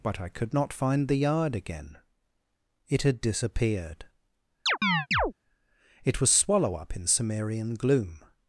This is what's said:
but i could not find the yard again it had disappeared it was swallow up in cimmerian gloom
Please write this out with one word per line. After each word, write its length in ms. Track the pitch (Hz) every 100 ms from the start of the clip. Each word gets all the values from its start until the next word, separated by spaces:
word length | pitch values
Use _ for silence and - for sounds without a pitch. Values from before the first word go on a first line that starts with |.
but 160 | 110 95
i 100 | 87
could 240 | - 113
not 200 | 143 143
find 340 | - 131 139 135
the 80 |
yard 400 | 139 143 160 160
again 420 | 113 - 80 69 - _ _ _ _ _ _ _ _ _
it 160 | 139
had 180 | 143 120
disappeared 840 | 117 101 117 - 113 101 82 82 - _ _ _ _ _ - - - 170 - - 571 - _ _ _ _ _ _
it 160 | - -
was 120 | 135
swallow 440 | - - 202 127 85
up 200 | - -
in 120 | 87
cimmerian 640 | - 113 107 107 110 110 113
gloom 480 | 127 139 92 78 - _